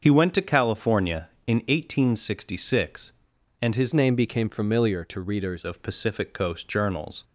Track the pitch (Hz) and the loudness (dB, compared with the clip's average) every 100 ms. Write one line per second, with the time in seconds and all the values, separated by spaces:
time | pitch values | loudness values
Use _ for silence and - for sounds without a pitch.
0 | 151 143 175 190 190 143 120 104 117 107 | 6 6 6 2 2 2 2 0 2 2
1 | 90 82 85 _ - 117 - 156 - - | 2 -2 -8 _ -2 -2 0 -2 0 0
2 | 127 110 - 101 - - - 123 80 - | 2 2 -2 -6 -8 -8 -2 0 -2 -8
3 | - _ _ _ _ _ 120 110 123 156 | -20 _ _ _ _ _ -2 0 0 2
4 | 131 123 117 117 107 - 104 113 117 90 | 2 2 0 0 -2 -2 0 2 2 0
5 | 85 98 92 104 92 87 87 87 - 95 | -6 -10 -4 -4 -4 -6 -10 -8 -6 -4
6 | 113 - - - 90 85 - 104 104 82 | -4 -4 -8 -4 -4 -4 -4 -2 0 -2
7 | 78 - _ | -8 -14 _